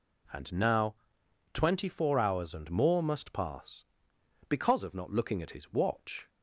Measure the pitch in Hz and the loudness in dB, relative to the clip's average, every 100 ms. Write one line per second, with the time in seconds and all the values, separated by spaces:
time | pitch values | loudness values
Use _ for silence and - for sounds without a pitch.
0 | _ _ _ 71 69 90 113 113 107 - | _ _ _ -12 -6 0 2 2 0 -4
1 | _ _ _ _ _ - 160 190 190 - | _ _ _ _ _ 0 2 2 -4 -2
2 | 151 139 104 92 82 80 78 87 151 175 | 2 4 2 0 -2 -8 -2 2 4 4
3 | 160 147 - - 85 69 - - _ _ | 0 -4 -4 -4 -4 -6 -14 -20 _ _
4 | _ _ _ _ - 143 - 247 95 90 | _ _ _ _ -4 0 4 2 0 -6
5 | 90 101 - 98 80 - - 120 185 - | 0 0 0 -4 -4 -10 -4 0 0 -2
6 | - - - _ | -10 -14 -14 _